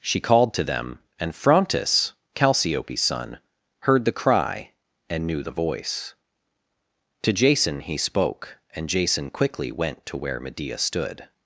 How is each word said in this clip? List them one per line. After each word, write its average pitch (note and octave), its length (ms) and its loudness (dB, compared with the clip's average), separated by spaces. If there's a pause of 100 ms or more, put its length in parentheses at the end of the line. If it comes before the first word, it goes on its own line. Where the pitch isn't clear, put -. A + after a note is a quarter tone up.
She - 180 -2
called A#2 360 4
to F2 80 0
them, B1 360 -4 (200)
and E2 140 -2
Phrontis, - 800 2 (220)
Chalciope's - 640 0
son, - 380 -4 (420)
heard C3 220 4
the A2+ 80 2
cry G#2 600 0 (380)
and E2 180 -2
knew D#2 160 -2
the D#2 80 -8
voice. - 640 -4 (1040)
To A2 100 2
Jason G#2 500 2
he D#2+ 160 -6
spoke, - 600 -2 (180)
and E2 140 -6
Jason E2+ 400 0
quickly C#2+ 420 -4
went D#2 360 -6
to D2 100 -8
where C2+ 220 -6
Medea C2 400 -8
stood. - 480 -4 (180)